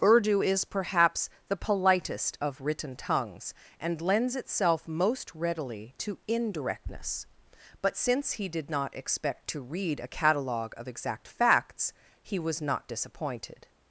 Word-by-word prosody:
Urdu 210 Hz, -1 st, +7 dB
is 195 Hz, 0 st, +3 dB
perhaps 180 Hz, -3 st, +3 dB, 0.2 s
the 200 Hz, -, +1 dB
politest 190 Hz, -2 st, +2 dB
of 145 Hz, -1 st, -2 dB
written 150 Hz, -1 st, -3 dB
tongues -, -, -2 dB, 0.3 s
and 165 Hz, 0 st, -2 dB
lends 220 Hz, +8 st, +2 dB
itself 175 Hz, -, +1 dB
most 185 Hz, +10 st, 0 dB
readily 140 Hz, -9 st, -4 dB
to 205 Hz, -2 st, -4 dB
indirectness; 230 Hz, -1 st, -3 dB, 0.5 s
but -, -, +2 dB
since 260 Hz, +3 st, +2 dB
he 200 Hz, -3 st, -4 dB
did 160 Hz, -3 st, -5 dB
not 140 Hz, -3 st, -2 dB
expect -, -, -2 dB
to 150 Hz, -, -3 dB
read 155 Hz, +4 st, -3 dB
a 120 Hz, -, -7 dB
catalogue 130 Hz, -7 st, +2 dB
of 120 Hz, -, -11 dB
exact 120 Hz, -3 st, -5 dB
facts, 240 Hz, 0 st, +4 dB, 0.3 s
he 195 Hz, -3 st, -3 dB
was 160 Hz, -1 st, -2 dB
not 145 Hz, -2 st, -1 dB
disappointed. -, -, -6 dB
170 Hz, 140 wpm, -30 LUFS, 145-200 Hz, 0.5 s, Urdu